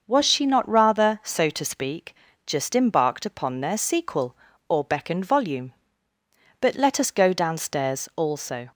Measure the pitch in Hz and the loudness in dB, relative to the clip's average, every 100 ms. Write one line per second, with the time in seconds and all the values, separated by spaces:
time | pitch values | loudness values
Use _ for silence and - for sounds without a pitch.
0 | - 262 285 - 277 262 - 220 220 214 | 2 2 2 0 2 2 4 4 4 4
1 | 214 220 - - 160 - 147 - 135 160 | 2 0 -6 -2 -2 -2 -8 -6 -6 -8
2 | - _ _ _ - 147 - 247 254 156 | -14 _ _ _ -6 -4 0 2 4 4
3 | 127 - 214 - 135 127 143 214 - 339 | 2 0 -10 -6 -6 -4 -4 -4 -2 -2
4 | 330 156 123 _ _ _ _ 160 139 147 | -2 -4 -4 _ _ _ _ -2 0 -4
5 | - 175 185 285 202 135 127 _ _ _ | -2 -6 0 0 0 -6 -8 _ _ _
6 | _ _ _ _ _ _ 254 - 277 - | _ _ _ _ _ _ -2 2 0 0
7 | 262 - 185 185 165 160 - 147 135 135 | -2 4 4 4 -2 -2 -4 -2 -2 -4
8 | - - 156 147 - 123 123 | -8 -4 -4 -4 -8 -10 -10